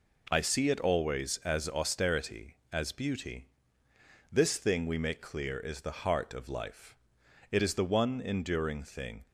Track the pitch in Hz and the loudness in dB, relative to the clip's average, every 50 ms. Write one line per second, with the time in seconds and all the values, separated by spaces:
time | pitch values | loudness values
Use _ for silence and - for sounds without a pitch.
0 | _ _ _ _ _ - 82 80 80 - - 131 139 143 139 - - 92 90 85 | _ _ _ _ _ 0 0 2 2 2 0 2 2 2 2 2 4 4 4 4
1 | 78 76 71 67 67 69 - - - 85 78 78 71 78 - 78 76 - - - | 4 2 0 0 -2 -4 -6 -4 -2 0 0 0 -2 -2 -2 -2 -2 -2 0 0
2 | 95 90 82 73 - - - 55 55 65 - _ _ _ - 80 78 - - - | 2 2 2 0 -2 -6 -12 -14 -16 -18 -20 _ _ _ -4 -4 -4 -4 -6 -4
3 | 131 143 135 - - - 60 64 - _ _ _ _ _ _ _ _ _ _ _ | -4 -4 -4 -4 -6 -10 -10 -12 -14 _ _ _ _ _ _ _ _ _ _ _
4 | - - - - _ _ - 123 160 156 - - - 110 92 85 82 80 82 80 | -20 -20 -20 -20 _ _ 4 4 4 4 2 0 2 2 4 4 2 0 0 0
5 | 80 80 76 - - - - 76 69 67 65 65 - 73 76 - - 76 - - | 0 -2 -2 -4 -10 -8 -6 -4 -4 -4 -4 -6 -6 -8 -8 -6 -8 -8 -8 -2
6 | - 92 85 71 - - - 64 64 69 67 60 55 50 - - - - - _ | 0 2 2 2 0 -4 -10 -10 -8 -6 -6 -6 -6 -8 -12 -18 -20 -20 -20 _
7 | _ _ _ _ _ _ - - - _ - 101 104 95 - - 95 87 101 110 | _ _ _ _ _ _ -20 -20 -8 _ 2 2 2 2 2 0 2 4 4 4
8 | 117 123 131 127 - 98 98 95 82 90 87 80 80 78 76 73 71 - - 73 | 4 2 0 -4 -2 -2 -2 -2 0 0 0 2 2 0 -2 -4 -8 -10 -10 -8
9 | 65 60 55 52 - _ | -8 -8 -10 -12 -16 _